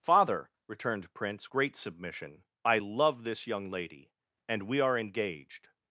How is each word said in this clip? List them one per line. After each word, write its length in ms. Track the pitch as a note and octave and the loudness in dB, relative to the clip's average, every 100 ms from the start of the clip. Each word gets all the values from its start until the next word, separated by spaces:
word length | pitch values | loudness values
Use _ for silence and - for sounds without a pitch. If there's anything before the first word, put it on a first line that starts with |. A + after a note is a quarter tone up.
"Father," 460 | - F#3 F#3 F2+ C2+ _ - | 8 6 6 2 -4 _ -14
returned 460 | A2 B2+ G#2+ E2+ | -4 -2 -2 -6
Prince 380 | - G#2 G#2 - | -6 -6 -6 -4
great 260 | C3 C#3 | 0 0
submission, 680 | - G#2 E2+ F2 - D2+ C#2+ _ _ | -2 -10 -8 -10 -10 -14 -16 _ _
"I 140 | A2+ A2+ | 2 2
love 460 | G2+ A2+ D3+ B2+ | 2 2 2 2
this 240 | A2+ A2 A#2 | -6 -6 -4
young 240 | G#2 G2 | -4 -4
lady, 400 | F#2 E2+ C#2+ - _ _ _ - | -6 -8 -12 -20 _ _ _ -6
and 200 | A2 G2+ | -4 0
we 120 | C#3 | 2
are 160 | C3 A#2+ | 2 2
engaged." 760 | G#2+ G#2 G#2 D#2 C2+ - - _ _ | -2 -2 -2 -4 -14 -20 -20 _ _